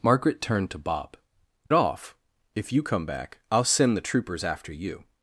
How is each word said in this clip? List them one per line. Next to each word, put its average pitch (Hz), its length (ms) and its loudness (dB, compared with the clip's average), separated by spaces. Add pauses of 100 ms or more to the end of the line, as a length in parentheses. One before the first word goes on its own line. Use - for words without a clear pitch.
Margaret 135 380 2
turned 101 300 -2
to 80 80 -10
Bob. 78 360 -6 (560)
"Off! 143 440 0 (400)
If 110 180 -4
you 143 100 2
come 98 220 -2
back, 69 360 -10 (120)
I'll 120 160 2
send 120 300 4
the - 100 -6
troopers 90 340 -2
after 82 300 -6
you." 82 320 -10 (180)